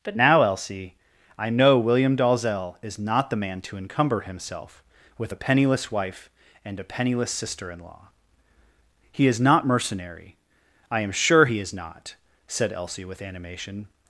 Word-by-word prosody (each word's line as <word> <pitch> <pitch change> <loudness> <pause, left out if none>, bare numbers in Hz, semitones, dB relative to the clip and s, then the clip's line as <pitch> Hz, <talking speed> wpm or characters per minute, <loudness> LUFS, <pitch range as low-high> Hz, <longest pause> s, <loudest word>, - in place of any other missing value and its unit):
But 210 - -9
now, 160 -6 +7
Elsie, 95 -1 -3 0.4
I 110 +1 -4
know 130 +3 +6
William 125 +3 +3
Dalzell 115 -8 0
is 105 -2 -11
not 110 +6 -1
the 120 - -3
man 95 -3 -6
to 100 +2 -12
encumber 110 +4 -2
himself 90 -3 -13 0.3
with - - -8
a - - -10
penniless 135 -1 +1
wife 95 -4 -6 0.3
and 100 -1 -11
a 95 - -10
penniless 125 -1 -2
sister 100 -5 -7
in 85 - -16
law." 85 - -22 1.0
"He 140 - +2
is 120 -2 +2
not 140 +1 +5
mercenary 95 -9 -3 0.5
I 115 -1 -1
am 100 -2 -4
sure 155 - +6
he 115 -6 -1
is 95 -4 -8
not," 80 -4 -13 0.3
said - - -3
Elsie 90 +1 -9
with 95 +1 -14
animation. 95 +2 -12
105 Hz, 160 wpm, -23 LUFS, 95-125 Hz, 1.0 s, now